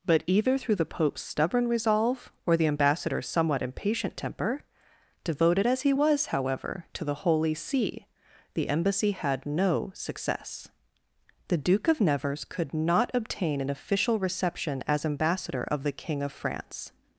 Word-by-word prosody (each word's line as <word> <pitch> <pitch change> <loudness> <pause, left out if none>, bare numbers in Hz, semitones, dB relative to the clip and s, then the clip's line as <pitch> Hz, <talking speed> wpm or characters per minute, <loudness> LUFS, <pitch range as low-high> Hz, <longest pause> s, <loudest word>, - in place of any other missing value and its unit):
But 165 -4 +4
either 215 +9 +3
through 235 -5 0
the 165 -4 +1
pope's 155 -1 -1
stubborn 215 +11 +1
resolve 235 +1 +1
or 170 -1 +5
the 160 -1 +3
ambassador's 145 +1 +1
somewhat 160 -5 +1
impatient 200 - -2
temper, 245 +9 -3 0.6
devoted 170 +6 +3
as 255 +1 +2
he 280 0 +4
was, 295 +1 +3
however, 135 +6 -3
to - - -5
the 145 +4 -4
Holy 160 -1 +3
See, 210 - -2 0.5
the - - -1
embassy 200 +7 +2
had 140 -8 -2
no 175 +5 +1
success. - - -5 0.8
The 175 - +2
Duke 185 - +2
of 320 -4 +4
Nevers 145 - +1
could 165 -6 -5
not 170 +9 +2
obtain 190 - -1
an 135 +1 -2
official 200 - +1
reception 180 -7 -2
as 150 0 +1
ambassador 155 -3 -1
of 150 -2 -2
the 145 0 -1
King 145 -1 -5
of 140 0 -3
France. - - -6
170 Hz, 155 wpm, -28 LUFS, 150-215 Hz, 0.8 s, or